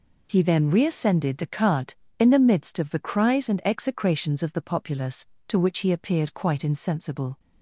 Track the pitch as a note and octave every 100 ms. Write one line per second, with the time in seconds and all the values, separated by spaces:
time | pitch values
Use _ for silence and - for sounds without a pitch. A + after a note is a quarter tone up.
0 | _ _ _ F#3+ E3+ D#3+ D3 F#3 D4+ -
1 | A3 F3 C#3 C3+ E3 - G#3+ C#3+ C3 -
2 | - _ A#3 C#4 B3 F3+ - - D3 D#3
3 | - G#3 A3 C4+ C4 F#3+ - A3+ - -
4 | F#3+ D#3 D#3 D3 D#3+ E3+ - E3+ - C#3
5 | C3 - - - - F#3+ F3+ - F#3+ F3
6 | - E3 D3+ - F#3 C#3+ D3 D3 - D#3+
7 | - C#3+ C3 C3+ _ _